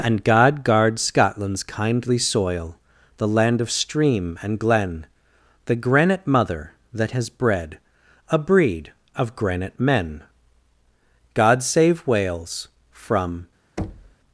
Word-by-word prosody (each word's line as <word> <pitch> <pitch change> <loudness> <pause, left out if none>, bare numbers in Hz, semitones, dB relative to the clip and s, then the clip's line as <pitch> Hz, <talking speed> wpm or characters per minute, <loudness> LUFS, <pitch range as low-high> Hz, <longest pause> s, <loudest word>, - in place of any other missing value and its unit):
And 115 -4 0
God 125 +5 +5
guard 110 -1 +3
Scotland's 100 -3 0
kindly 120 +5 -2
soil, 90 -8 -2 0.4
The 110 - -1
land 115 +2 +2
of 115 - -4
stream 120 - -1
and 105 +2 -4
glen, 100 -7 0 0.6
The 120 - 0
granite 145 +11 +2
mother 90 - 0 0.2
that 110 0 -3
has 125 -2 -4
bred 105 -10 -2 0.5
A 160 - +2
breed 150 - +1 0.2
of 125 -2 -4
granite 95 -4 -5
men! 100 - -1 1.1
God 115 +4 +4
save 165 +6 +2
Wales, 95 -8 -2 0.2
from 85 +3 -4
110 Hz, 115 wpm, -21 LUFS, 95-125 Hz, 1.1 s, God